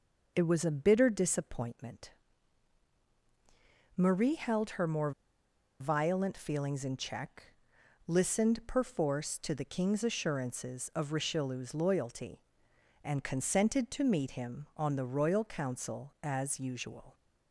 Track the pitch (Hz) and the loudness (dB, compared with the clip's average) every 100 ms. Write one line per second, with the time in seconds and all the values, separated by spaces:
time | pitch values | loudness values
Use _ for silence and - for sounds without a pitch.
0 | _ _ _ - 165 170 170 143 196 214 | _ _ _ 0 2 2 2 2 6 8
1 | 262 202 180 - - - 120 - 120 - | 6 4 0 0 -4 -8 -8 -8 -14 -14
2 | - _ _ _ _ _ _ _ _ _ | -20 _ _ _ _ _ _ _ _ _
3 | _ _ _ _ _ _ _ _ _ - | _ _ _ _ _ _ _ _ _ 2
4 | 185 185 247 320 - 220 220 - 170 156 | 4 4 2 2 0 0 0 -2 0 0
5 | 151 139 _ _ _ _ _ _ 135 147 | -2 -4 _ _ _ _ _ _ 0 2
6 | 160 185 190 - - 147 143 139 135 131 | 2 2 0 -4 -4 -2 -2 -2 -4 -6
7 | - 107 143 - - _ _ _ - _ | -6 -8 -10 -14 -20 _ _ _ -20 _
8 | - 170 180 - 220 226 - 254 247 - | 0 2 2 2 2 2 0 -2 0 0
9 | 151 139 151 - - 139 143 - 185 208 | 0 0 -4 -8 -4 -4 -4 -2 0 2
10 | 233 - 170 139 127 - 127 127 - - | 0 -2 -2 0 -2 -6 -8 -8 -6 -6
11 | 143 156 - 160 139 131 123 151 175 190 | -2 -2 0 -2 -2 -4 -6 -2 2 2
12 | 117 - 113 - _ _ _ _ _ _ | 0 -8 -12 -12 _ _ _ _ _ _
13 | - 143 - 135 - 190 214 277 233 - | -4 -2 -2 -4 2 4 4 2 -2 0
14 | 277 175 135 - 120 123 147 - 151 135 | 2 2 0 -6 -8 -8 -14 -4 -2 0
15 | 127 139 151 202 220 - 135 127 - 117 | -2 0 2 2 -2 -4 -4 -4 -6 -8
16 | 135 _ 151 135 139 - 131 123 117 120 | -10 _ -4 -2 -2 -4 -6 -6 -8 -12
17 | - _ _ _ _ | -18 _ _ _ _